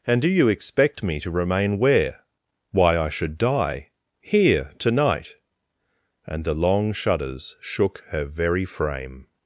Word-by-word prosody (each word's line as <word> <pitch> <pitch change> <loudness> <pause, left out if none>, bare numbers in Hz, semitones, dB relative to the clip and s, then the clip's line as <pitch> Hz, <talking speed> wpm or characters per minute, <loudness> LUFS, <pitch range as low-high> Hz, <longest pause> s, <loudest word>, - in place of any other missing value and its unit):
"And 120 0 +3
do 165 - +3
you 180 -8 +4
expect 115 +6 +1
me 80 -7 -2
to 80 - -7
remain 95 +4 0
where? 130 +6 +3 0.5
Why, 90 -3 +4
I 80 -2 -1
should 75 0 -5
die! - - -1 0.3
Here 205 -3 +3
to 115 - +1
night?" 145 +4 0 0.9
and 80 +1 -7
the - - -1
long 95 +7 +1
shudders 65 -9 -3
shook - - -2
her 75 - -4
very 85 +5 -1
frame. 65 -6 -6
90 Hz, 145 wpm, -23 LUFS, 75-110 Hz, 0.9 s, you